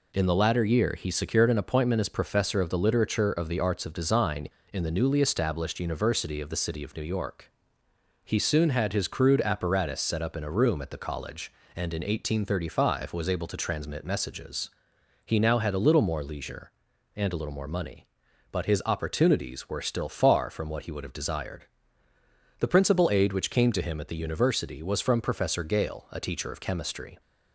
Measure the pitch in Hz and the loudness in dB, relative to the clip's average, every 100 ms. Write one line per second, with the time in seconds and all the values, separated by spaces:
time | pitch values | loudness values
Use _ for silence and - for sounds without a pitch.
0 | _ 98 92 87 107 120 107 120 95 - | _ 0 2 4 4 4 4 4 2 -2
1 | 92 - 90 113 117 113 - 131 123 113 | -4 -4 2 4 6 4 2 2 2 2
2 | 101 - 90 101 95 104 85 87 104 117 | 0 -2 0 0 2 0 0 2 2 2
3 | 107 - 104 - 80 85 90 87 82 82 | 0 2 0 0 -2 0 0 -2 -6 -4
4 | 80 117 92 73 71 _ _ 98 82 85 | 0 2 2 -2 -8 _ _ -4 -2 2
5 | 135 143 139 - 80 78 80 - 87 80 | 2 2 0 0 -2 -2 -4 -4 -4 0
6 | 110 110 - 73 73 78 - 73 73 - | 0 0 -4 -6 -4 -4 -4 -6 -8 -8
7 | 78 92 67 - - _ _ _ _ _ | -4 -4 -6 -10 -20 _ _ _ _ _
8 | _ _ - 107 - 151 165 127 104 101 | _ _ -2 0 2 2 4 2 0 0
9 | 92 - 131 139 107 98 90 95 80 67 | -4 2 4 4 2 -2 0 0 0 -4
10 | - 80 80 78 76 90 127 80 - - | -4 -4 -4 -4 -4 2 2 2 -6 -8
11 | - 67 64 71 - _ _ - 87 82 | -6 -6 -6 -10 -14 _ _ -6 -4 -2
12 | 80 110 - 110 101 98 85 - 139 69 | -2 -4 0 -2 0 0 0 2 2 0
13 | 65 85 82 92 85 82 - 78 73 73 | -4 -4 0 -2 -2 -6 -4 -4 -6 -8
14 | 85 101 - - - - - _ _ _ | -6 -4 -6 -10 -10 -10 -10 _ _ _
15 | _ _ - 110 113 117 104 95 120 165 | _ _ 0 2 4 2 0 2 4 4
16 | 98 78 71 76 - - - _ _ _ | 2 -2 -4 -8 -10 -12 -16 _ _ _
17 | _ - 101 85 76 71 69 87 76 - | _ -4 -2 -2 -4 -6 -6 -6 -6 -12
18 | _ _ _ _ _ 90 87 101 - 104 | _ _ _ _ _ -4 2 2 2 -2
19 | - - 170 113 65 64 - 76 - 90 | -2 2 4 4 0 -10 -6 -6 -4 -4
20 | 73 - 135 87 62 - 78 76 - 73 | -6 4 4 4 0 -6 -6 -4 -6 -8
21 | 67 - 73 76 62 - - _ _ _ | -8 -8 -4 -4 -6 -14 -18 _ _ _
22 | _ _ _ _ _ _ 120 180 196 175 | _ _ _ _ _ _ 4 4 6 6
23 | 170 101 98 95 - - 120 101 82 78 | 6 6 4 2 0 2 4 2 -2 -4
24 | 76 82 80 80 131 - 76 69 85 101 | -4 -4 -4 0 0 0 -6 -8 -4 -2
25 | - 117 120 117 90 - 80 104 90 - | 2 2 0 -2 -2 -2 0 0 0 -4
26 | - - - 85 - - - 90 - - | -10 -8 -6 -4 -6 -6 -4 -4 -4 -8
27 | 60 - _ _ _ | -12 -16 _ _ _